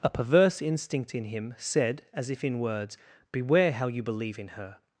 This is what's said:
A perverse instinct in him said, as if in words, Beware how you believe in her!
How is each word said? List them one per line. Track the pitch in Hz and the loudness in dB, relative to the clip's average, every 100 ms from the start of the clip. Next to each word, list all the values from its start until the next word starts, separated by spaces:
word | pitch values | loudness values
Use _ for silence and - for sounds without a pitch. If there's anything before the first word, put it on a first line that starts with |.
A | 135 | 0
perverse | - 117 165 190 - | 0 4 6 6 4
instinct | 151 156 - 139 123 | -2 -2 -2 -4 -4
in | 123 | -6
him | 110 110 113 117 | -6 -6 -8 -10
said, | - 156 117 143 _ | 0 2 2 -2 _
as | 190 127 | -8 -6
if | 131 | -4
in | 143 120 | -4 -2
words, | 117 107 104 - - - _ | -2 -2 -6 -12 -20 -20 _
Beware | 131 127 165 180 | -6 4 4 4
how | 117 123 | 0 -2
you | 120 | -2
believe | 113 107 113 107 | -4 -4 -6 -8
in | 101 | -12
her! | - 95 98 _ _ | -12 -14 -16 _ _